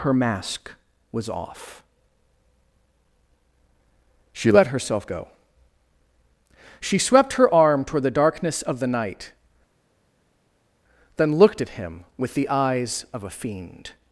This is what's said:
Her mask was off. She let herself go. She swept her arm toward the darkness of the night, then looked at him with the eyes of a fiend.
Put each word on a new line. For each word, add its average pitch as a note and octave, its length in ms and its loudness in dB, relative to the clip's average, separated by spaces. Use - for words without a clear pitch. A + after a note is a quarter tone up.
Her C3+ 140 2
mask A#2 560 -2
was A2+ 180 -6
off. - 540 -12
She - 180 2
let G3+ 160 8
herself A#2+ 420 -4
go. F2 180 -10
She - 180 -2
swept C4 340 4
her B3+ 200 4
arm D3+ 320 6
toward C#3 200 -4
the C3+ 160 0
darkness D#3+ 420 0
of C3+ 160 -4
the B2+ 80 -4
night, A#2 460 -6
then D3+ 180 2
looked G3 260 6
at B2 100 -4
him E2+ 340 -12
with B2+ 180 -4
the C#3 140 -2
eyes C3 640 -2
of A2 120 -10
a F#2+ 60 -10
fiend. F#2 640 -12